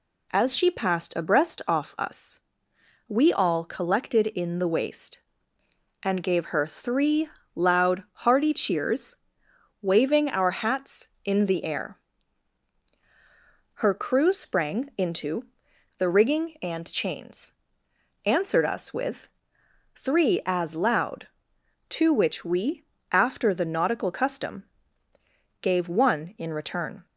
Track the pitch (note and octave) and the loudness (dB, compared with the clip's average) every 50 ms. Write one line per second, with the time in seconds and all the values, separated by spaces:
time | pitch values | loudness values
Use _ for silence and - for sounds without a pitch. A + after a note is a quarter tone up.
0 | _ _ _ _ _ _ - F#3+ A#3 C4 - - F4 F4 F4 - - F#3 F3 E3 | _ _ _ _ _ _ 0 2 2 2 2 2 2 0 0 0 -2 0 0 0
1 | - - - - D#3+ F3 G3 B3+ D#4+ - - - - - E3+ D#3 C#3+ - - - | -2 -4 -4 -6 0 4 4 4 4 2 -2 -2 -2 0 0 0 -2 -6 -8 -8
2 | - - - - - - - - _ _ _ _ _ _ _ _ _ _ _ _ | -6 -6 -4 -6 -6 -6 -8 -12 _ _ _ _ _ _ _ _ _ _ _ _
3 | _ _ G#3+ A3 C#4+ E4+ - - F#3+ F3 E3 E3 E3 _ - - F3+ E3+ F#3 A#3+ | _ _ 0 4 4 4 4 4 2 2 2 -2 -4 _ -6 -4 0 0 0 0
4 | - - - A3 G#3 G#3+ - F3 F3 E3+ E3+ F3 F3+ E3+ E3 C#3+ A2 - - - | 0 2 2 2 2 2 -2 -4 -4 -2 -2 -2 0 0 0 -2 -2 -4 -4 -6
5 | - - - - _ _ _ _ _ _ _ _ _ _ _ _ _ _ _ _ | -6 -6 -10 -14 _ _ _ _ _ _ _ _ _ _ _ _ _ _ _ _
6 | - F#3+ F#3+ F#3 E3+ F#3 F3+ F3 E3 - - D#3 D3 D#3+ - - - A#3+ A#3+ C4+ | -4 -2 -2 -2 0 0 0 0 0 0 -2 -2 -2 -2 -6 -10 -6 -2 0 0
7 | C#4+ D4+ D4+ D#4 D#4 D4+ - - _ _ _ F3 F3 F3+ F3+ F3+ F3+ F3+ F#3 F#3 | 2 2 2 0 -2 -4 -8 -20 _ _ _ 0 2 2 4 4 2 2 0 -2
8 | - _ _ - - A#3 B3 C#4+ C#4+ D4+ D4 - - - F#3 D3 D3 - G#3+ - | -6 _ _ 0 2 4 4 4 2 0 0 -2 -2 -2 -2 -2 0 0 0 0
9 | - - - _ _ _ _ _ _ _ _ _ _ _ _ _ - F#3+ F#3+ A3 | 0 -2 -4 _ _ _ _ _ _ _ _ _ _ _ _ _ 0 4 4 4
10 | C4 C4+ D4 D4+ D4 C#4+ - F#3+ F#3 F3+ F#3+ - - A3 A#3 - - - - - | 4 4 2 2 2 0 0 0 0 0 0 0 -2 -2 -2 -2 -4 -4 -6 -6
11 | - _ _ _ _ G3 G3 G3+ G#3 F#3+ F#3+ E3+ - D#3+ D3 C#3+ - - - _ | -6 _ _ _ _ 0 2 2 2 2 0 -2 -2 -4 -6 -6 -8 -10 -14 _
12 | _ _ _ _ _ _ _ _ _ _ _ _ _ _ _ _ _ _ _ _ | _ _ _ _ _ _ _ _ _ _ _ _ _ _ _ _ _ _ _ _
13 | _ _ _ _ _ _ _ _ _ _ _ _ _ _ _ - - G#3 F#3+ - | _ _ _ _ _ _ _ _ _ _ _ _ _ _ _ 0 2 2 2 0
14 | - - B3+ C4 D4+ F4 G4 - - - - F3+ D#3 D3 E3 A3+ C#4 C#4 _ - | -2 0 2 4 4 4 2 0 -2 0 0 0 0 0 -2 -4 -6 -6 _ -2
15 | F#3 E3+ E3 - - D3 D#3 A3+ C4 _ _ _ _ _ _ _ _ _ _ _ | -2 -2 -2 -4 -4 -4 -4 -6 -8 _ _ _ _ _ _ _ _ _ _ _
16 | F#3 F3+ E3+ G3 A3 A#3+ D4+ D#4 D#4+ D#4+ - - - F3 E3 E3 E3+ - - - | -2 2 4 4 4 4 2 -2 -2 -4 -8 -10 -8 -8 -6 -6 -8 -6 -6 -4
17 | - F#3+ D#3 - - - - - - - _ _ _ _ _ _ _ _ _ _ | -4 -4 -6 -6 -10 -8 -6 -6 -6 -6 _ _ _ _ _ _ _ _ _ _
18 | _ _ _ _ _ G3+ A#3 E4+ G4 - - E3+ D3+ - F2 - - - - - | _ _ _ _ _ 0 0 2 2 2 2 2 2 2 -2 -4 -4 -4 -4 -4
19 | G#2 - - - - _ _ _ _ _ _ _ _ _ _ _ _ _ _ - | -4 -4 -6 -8 -16 _ _ _ _ _ _ _ _ _ _ _ _ _ _ -8
20 | - C4 C#4+ E4+ E4 B3 F3+ - - F#3 F#3 F3+ E3+ D#3 E3 D#3+ F#3 A3+ A#3 F3+ | -4 0 2 2 4 4 2 0 0 -2 -2 -2 -2 -4 -4 -2 0 0 2 0
21 | C#3 G#2 - - - - _ _ _ _ _ _ _ _ _ _ _ _ - - | -2 -4 -8 -12 -16 -20 _ _ _ _ _ _ _ _ _ _ _ _ -2 0
22 | D#4+ D#4+ D4+ A3+ F3+ D#3 - - - E3+ F3 F3+ G3 C4 F4+ - _ _ _ _ | 2 2 4 4 2 2 0 -6 -4 -2 -2 0 0 -2 -4 -6 _ _ _ _
23 | _ _ - F#3 G#3+ C4 C4 - - G#3+ F#3 E3+ F3 E3 D#3+ E3 E3 G3 A#3 A3+ | _ _ 2 2 2 2 0 0 0 0 2 0 -2 -2 0 0 0 0 -2 -2
24 | - F#3 E3+ - B3+ C#4 - - - - - G3 - _ _ _ _ _ _ _ | -4 -4 -2 -2 -2 -2 -2 -4 -4 -6 -8 -12 -16 _ _ _ _ _ _ _
25 | _ _ _ _ _ _ _ _ _ _ _ _ - F#3+ F3+ F3+ E3+ F3 E3+ G3+ | _ _ _ _ _ _ _ _ _ _ _ _ -2 0 0 0 0 0 0 2
26 | C4 B3+ F3 D3 D#3 F3 - - E3 E3 D#3 D3+ D3+ - - F3+ E3 - - - | 4 4 2 0 -4 -12 -10 -10 -8 -6 -6 -6 -6 -6 -6 -6 -6 -6 -10 -14
27 | - _ _ | -20 _ _